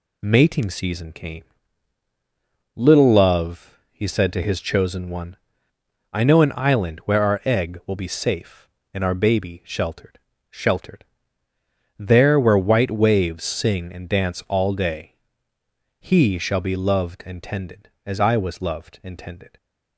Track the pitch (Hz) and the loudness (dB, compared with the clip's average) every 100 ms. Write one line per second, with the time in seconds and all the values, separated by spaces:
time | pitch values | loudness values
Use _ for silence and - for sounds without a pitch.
0 | _ _ 104 117 156 - 104 - 92 85 | _ _ 2 4 4 2 -4 -4 -6 -6
1 | 82 - 85 82 _ _ _ _ _ _ | -10 -12 -14 -14 _ _ _ _ _ _
2 | _ _ _ _ _ _ _ - 127 151 | _ _ _ _ _ _ _ 0 6 8
3 | 135 107 95 87 85 87 - _ _ _ | 8 6 6 2 -2 -10 -20 _ _ _
4 | 101 - 95 - 101 92 - 101 92 90 | -6 0 0 0 -4 -4 -2 -2 -2 -4
5 | 90 87 85 92 _ _ _ _ _ _ | -8 -8 -10 -16 _ _ _ _ _ _
6 | _ 101 123 165 147 - 135 131 85 80 | _ 0 4 6 4 2 0 0 0 -6
7 | - 104 104 101 131 113 87 87 - 95 | -2 2 2 0 0 -2 -2 -8 -8 -8
8 | - - 131 85 - - _ _ _ 98 | -6 -4 -4 -4 -8 -20 _ _ _ -4
9 | 95 92 107 113 90 87 - - 85 - | -2 0 2 0 -4 -16 -12 -6 -6 -6
10 | - _ _ _ _ - - 92 - - | -20 _ _ _ _ -4 -2 -2 -6 -20
11 | _ _ _ _ _ _ _ _ _ - | _ _ _ _ _ _ _ _ _ -16
12 | 101 117 139 147 117 101 92 110 127 104 | 0 2 4 4 4 2 4 2 0 0
13 | 110 104 87 80 - - 117 95 87 90 | 2 2 0 -6 -10 -4 -2 -4 -6 -12
14 | 87 101 92 87 - 95 95 98 90 78 | -4 -2 -2 -6 -4 -2 -2 -2 -4 -6
15 | - _ _ _ _ _ _ _ _ _ | -14 _ _ _ _ _ _ _ _ _
16 | - 185 117 90 - 98 92 95 95 98 | 0 2 2 0 -4 -4 -2 -2 0 0
17 | 87 87 95 90 - 101 90 - _ _ | -2 -10 -14 -14 -10 -10 -10 -16 _ _
18 | - 98 104 120 92 - 87 78 - - | -10 0 0 0 -2 -6 -6 -6 -12 -18
19 | 92 87 - 87 - _ _ _ _ | -16 -14 -16 -16 -20 _ _ _ _